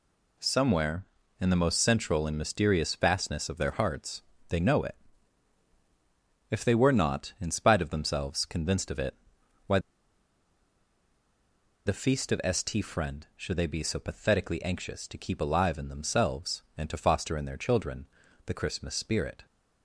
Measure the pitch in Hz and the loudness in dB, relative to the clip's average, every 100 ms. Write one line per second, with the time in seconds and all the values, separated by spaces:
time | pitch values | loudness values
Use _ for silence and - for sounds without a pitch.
0 | _ _ _ _ - 131 135 85 78 82 | _ _ _ _ -2 2 4 4 2 -2
1 | - _ _ _ 92 90 85 - - 113 | -8 _ _ _ 2 4 4 2 2 2
2 | - 80 78 76 76 - 104 90 73 - | 2 0 0 -2 -4 2 4 4 2 2
3 | 90 90 - 76 - 80 71 - 104 71 | 2 2 -2 -6 -6 -2 -2 0 -2 -2
4 | - - _ _ - 87 95 143 - - | -10 -14 _ _ -4 0 2 0 -2 -10
5 | - _ _ _ _ _ _ _ _ _ | -20 _ _ _ _ _ _ _ _ _
6 | _ _ _ _ _ 113 - 117 135 123 | _ _ _ _ _ -2 2 6 6 6
7 | 78 69 - - 85 - 117 107 82 80 | 4 0 -6 -8 -6 2 4 4 2 -4
8 | 73 78 69 - - 87 80 95 - 71 | -2 -4 -4 -6 -6 -4 0 0 -2 -4
9 | 67 _ _ _ _ _ - 98 - _ | -4 _ _ _ _ _ 0 0 0 _
10 | _ _ _ _ _ _ _ _ _ _ | _ _ _ _ _ _ _ _ _ _
11 | _ _ _ _ _ _ _ _ - - | _ _ _ _ _ _ _ _ -2 0
12 | 135 131 - 104 90 90 - 110 - - | 0 0 0 -2 0 -2 -2 -2 -2 -4
13 | 73 71 - _ - 87 85 78 76 76 | -4 -6 -14 _ -4 0 0 -2 -4 -6
14 | - - - 98 - 82 90 90 - - | -8 -4 2 2 2 -4 -2 -4 -6 -12
15 | - 78 - 92 76 80 92 76 69 69 | -12 -10 -6 -2 2 2 2 0 -8 -8
16 | 73 - 92 67 - - _ - 78 78 | -2 0 0 -2 -8 -10 _ -8 -6 0
17 | 90 78 - 78 69 67 - 120 73 65 | 2 2 0 -4 -4 -6 0 0 0 -10
18 | 71 _ _ _ - - 78 - 67 - | -14 _ _ _ -10 -4 -4 -4 -6 -8
19 | - 110 67 - - _ _ _ | -2 -2 -2 -8 -20 _ _ _